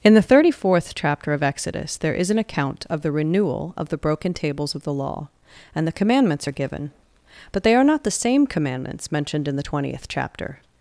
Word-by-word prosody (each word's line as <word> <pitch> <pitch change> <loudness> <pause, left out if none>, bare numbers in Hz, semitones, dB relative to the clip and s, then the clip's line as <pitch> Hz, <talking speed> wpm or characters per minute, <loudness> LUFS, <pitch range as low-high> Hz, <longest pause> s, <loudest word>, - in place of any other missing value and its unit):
In 210 0 +10
the 215 - +8
thirty 285 - +8
fourth 185 - +1
chapter 145 -1 -2
of 145 0 0
Exodus, 140 +2 -3
there 160 -1 -2
is 180 +4 0
an 220 - +3
account 150 -8 -4
of 165 -3 -4
the 160 - 0
renewal 165 +4 0
of 165 -3 -6
the 160 - -3
broken 155 +4 -2
tables 145 -3 -3
of 145 - -9
the 145 - -5
law, 140 +1 -6 0.5
and 160 - 0
the 165 - -1
commandments 200 - +2
are 145 - -3
given, 140 +1 -6 0.6
but 195 - -3
they 225 +1 +6
are 255 - +7
not 300 0 +3
the 210 - +1
same 260 +8 +3
commandments 135 - -5
mentioned 150 -1 -2
in 140 - -3
the 140 - -3
twentieth 145 -1 -5
chapter. - - -7
155 Hz, 210 wpm, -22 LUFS, 145-210 Hz, 0.6 s, In